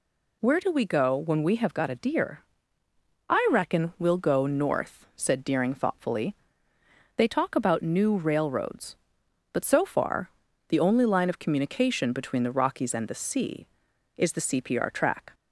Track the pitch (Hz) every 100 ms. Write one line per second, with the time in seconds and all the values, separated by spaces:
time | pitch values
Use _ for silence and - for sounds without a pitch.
0 | _ _ _ _ 226 320 370 302 220 151
1 | 131 135 160 156 156 226 208 - 147 123
2 | 254 320 - - _ _ _ _ _ _
3 | _ _ _ - 480 240 175 170 165 -
4 | 170 180 156 139 139 143 143 - - -
5 | - - - 131 131 135 127 131 - -
6 | - 113 135 - _ _ _ _ _ _
7 | _ - 226 - 359 302 202 165 165 175
8 | 214 202 156 151 156 123 - - - -
9 | _ _ _ _ _ 180 - 285 381 -
10 | - - 185 _ _ _ _ 156 175 233
11 | 240 185 180 175 - 143 143 - 254 -
12 | 123 123 - 127 123 127 131 - 123 113
13 | 113 113 - 269 - - - _ _ _
14 | _ - 180 - - 131 - 120 - -
15 | 143 - - _ _